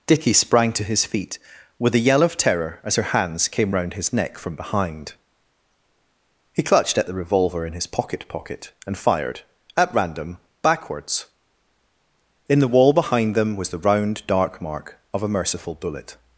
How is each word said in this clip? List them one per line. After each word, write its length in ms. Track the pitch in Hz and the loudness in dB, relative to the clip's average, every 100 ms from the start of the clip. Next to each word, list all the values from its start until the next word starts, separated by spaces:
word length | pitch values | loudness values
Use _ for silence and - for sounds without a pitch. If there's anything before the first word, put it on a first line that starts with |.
| - | 2
Dickie 260 | 151 127 | 2 4
sprang 400 | 104 - 117 117 | 2 4 4 4
to 100 | 110 | -2
his 220 | 101 107 | -2 -2
feet 340 | - 107 90 - - - _ _ | -2 -4 -6 -12 -18 -20 _ _
with 160 | 120 | 2
a 40 | 117 | 4
yell 240 | 120 139 | 4 4
of 140 | 165 - | 2 2
terror 420 | 127 87 80 - | 0 0 -4 -8
as 120 | - | -4
her 140 | - 104 | -2 0
hands 380 | 120 90 80 - | -2 -2 -2 -4
came 280 | - 104 | 0 0
round 200 | 98 87 | 0 -4
his 180 | 98 90 | -6 -4
neck 260 | 117 90 - | -2 -4 -6
from 180 | 92 76 | -10 -10
behind. 580 | - 104 90 78 71 - _ _ _ _ _ _ _ _ _ _ _ _ _ | -4 -2 -2 -6 -14 -20 _ _ _ _ _ _ _ _ _ _ _ _ _
He 100 | - | -4
clutched 360 | 151 170 - - | 4 2 4 -2
at 80 | 101 | -2
the 80 | |
revolver 520 | 92 85 98 92 85 82 | -6 0 2 2 -2 -6
in 80 | |
his 120 | 87 - | -6 -6
pocket 420 | - - - - | -6 -6 -10 -8
pocket 440 | 80 - - - _ - | -10 -10 -12 -14 _ -10
and 120 | 101 | -2
fired, 440 | - 85 64 62 _ _ _ - | 0 0 -2 -8 _ _ _ 0
at 160 | 180 | 2
random, 440 | 120 87 78 78 87 _ _ | 2 -2 -6 -10 -12 _ _
backwards... 640 | 160 160 - 73 - - - _ _ _ _ _ _ _ _ _ _ _ - | 0 0 -4 -10 -6 -8 -8 _ _ _ _ _ _ _ _ _ _ _ 0
In 120 | 143 | 2
the 80 | 131 | 4
wall 260 | 127 135 | 6 6
behind 400 | 151 156 120 110 | 6 2 2 2
them 220 | 107 107 101 | 2 0 -2
was 120 | 90 | -6
the 100 | 87 | 0
round 440 | 101 104 104 107 - | 2 2 0 -4 0
dark 360 | 95 92 - | 0 0 -2
mark 360 | 85 73 - - _ | -8 -8 -10 -20 _
of 100 | 101 | -4
a 60 | 104 | -2
merciful 460 | 104 85 87 - | -2 -2 -6 -10
bullet. 420 | 78 90 71 - - _ | -8 -8 -8 -14 -20 _